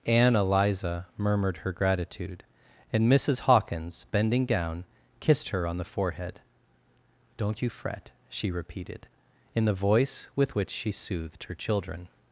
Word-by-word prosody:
Ann 120 +1 +6
Eliza 95 -3 +2
murmured 100 -3 0
her 95 - -4
gratitude, 90 0 -2 0.5
and 110 0 +3
Missus 135 0 +4
Hawkins, 85 -10 +2
bending 110 +5 +3
down, 85 -7 -1 0.4
kissed 155 -3 +3
her 90 -3 -1
on 85 0 -3
the 90 - -4
forehead. - - -4 1.0
"Don't 105 +1 -3
you 125 - 0
fret," - - -8 0.2
she 105 - -2
repeated, 90 +1 -8 0.5
in 115 -1 +2
the 100 -3 0
voice 115 +7 +3
with 140 -3 +1
which 100 -2 -1
she 110 - -3
soothed 80 -6 -6
her - - -9
children. 95 -4 -3
100 Hz, 140 wpm, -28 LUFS, 90-115 Hz, 1.0 s, Ann